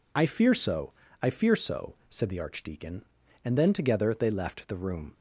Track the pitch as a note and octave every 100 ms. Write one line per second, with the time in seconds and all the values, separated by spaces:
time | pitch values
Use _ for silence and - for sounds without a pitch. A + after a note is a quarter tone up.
0 | _ C#3 D#3 - A#3+ A#3+ - D#2+ C#2 _
1 | _ _ C3 - A3 A3 - - - -
2 | _ - G#2 F2+ E2 - - D#2 E2 F#2
3 | _ _ _ _ A#2+ B2 F3 G3 C3 G#2+
4 | G#2+ A2 A2+ G2+ F2 - - F#2 F#2+ F2
5 | D2 _